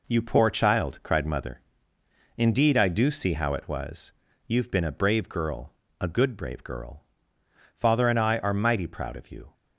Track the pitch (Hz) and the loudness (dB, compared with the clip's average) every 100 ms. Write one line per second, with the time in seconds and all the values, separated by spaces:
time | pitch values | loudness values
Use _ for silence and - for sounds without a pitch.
0 | _ 117 113 120 110 - 107 113 76 - | _ 0 2 2 2 2 2 2 0 -6
1 | - 80 73 73 64 - _ _ _ _ | 0 0 2 -4 -4 -14 _ _ _ _
2 | _ _ _ - 117 110 151 127 98 87 | _ _ _ 0 2 4 4 4 4 4
3 | 135 - 95 78 73 71 - 69 69 - | 0 0 -2 0 -2 -2 -4 -6 -6 -10
4 | - _ _ _ _ 127 113 92 82 71 | -14 _ _ _ _ -2 0 -2 -2 0
5 | 98 110 - 87 80 62 65 _ _ _ | 0 0 -2 -4 -4 -6 -12 _ _ _
6 | 90 80 135 104 71 64 - 62 58 67 | -4 0 0 -2 -8 -8 -10 -10 -10 -14
7 | _ _ _ _ _ _ _ _ 117 113 | _ _ _ _ _ _ _ _ 0 2
8 | 123 117 110 113 101 101 113 117 85 - | 2 2 0 0 0 0 0 0 -4 -6
9 | 60 60 - 55 55 _ _ | -8 -8 -14 -16 -16 _ _